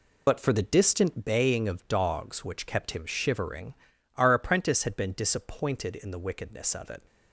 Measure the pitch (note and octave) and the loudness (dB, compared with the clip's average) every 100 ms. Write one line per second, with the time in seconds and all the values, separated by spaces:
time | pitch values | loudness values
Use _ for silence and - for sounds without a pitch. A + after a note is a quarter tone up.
0 | _ _ - B2+ - A2 G2+ D#3+ G3+ - | _ _ 2 2 2 2 4 4 4 4
1 | F3+ - G#2+ A2+ C3 A#2 A2 F2 _ G#2 | 2 0 -2 2 2 2 0 -4 _ 0
2 | F2+ D#2 - - F#2 E2+ - - - F2 | 2 -2 -6 -8 -8 -10 -4 -4 -4 -8
3 | E2 - - A#2 F2 D#2 G#2 - _ _ | -6 -2 -2 0 -4 -6 -12 -16 _ _
4 | _ - B2+ A#2+ - F#3 F3 C3 - - | _ 2 4 4 2 0 2 2 0 -2
5 | G2 G2 - A#2 - - D3 C3+ F#2 - | -4 0 0 0 -4 -6 -4 -4 -6 -8
6 | G2+ F2+ F#2+ - E2+ - - - - G1+ | -10 -6 -6 -6 -10 -4 -4 -4 -8 -14
7 | - _ _ | -16 _ _